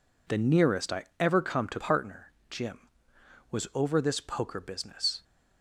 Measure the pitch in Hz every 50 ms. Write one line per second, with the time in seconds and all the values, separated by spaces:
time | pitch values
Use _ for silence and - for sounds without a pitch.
0 | _ _ _ _ _ - 110 107 110 123 156 175 175 135 98 90 - - 92 92
1 | - _ _ _ 170 170 170 185 170 - - 135 113 - - - - - 156 147
2 | 127 104 92 - - - _ _ _ _ - - 120 110 95 - _ _ _ _
3 | _ _ _ _ _ - - - _ _ - 110 - - _ 135 143 143 156 160
4 | 131 143 139 - - - - - 110 - - 98 92 - 95 - - 98 87 -
5 | - - - - _ _ _ _ _ _ _ _